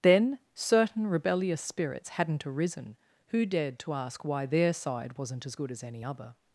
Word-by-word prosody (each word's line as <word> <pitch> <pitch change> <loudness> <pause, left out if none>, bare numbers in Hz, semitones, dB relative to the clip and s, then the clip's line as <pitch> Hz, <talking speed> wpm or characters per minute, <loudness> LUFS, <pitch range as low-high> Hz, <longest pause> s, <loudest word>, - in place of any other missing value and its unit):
Then 215 +9 +8
certain 225 -1 +4
rebellious 175 -1 +1
spirits 155 -8 -4
hadn't 160 -4 -1
arisen, 140 -6 -3 0.3
who 230 -1 +2
dared 150 - -1
to 155 - -5
ask 130 0 -6
why 140 -2 -1
their 170 +4 +4
side 125 -5 -5
wasn't 130 -1 -6
as 130 - -7
good 140 -1 -5
as 125 0 -9
any 115 0 -10
other? 130 -3 -9
150 Hz, 175 wpm, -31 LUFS, 130-180 Hz, 0.3 s, Then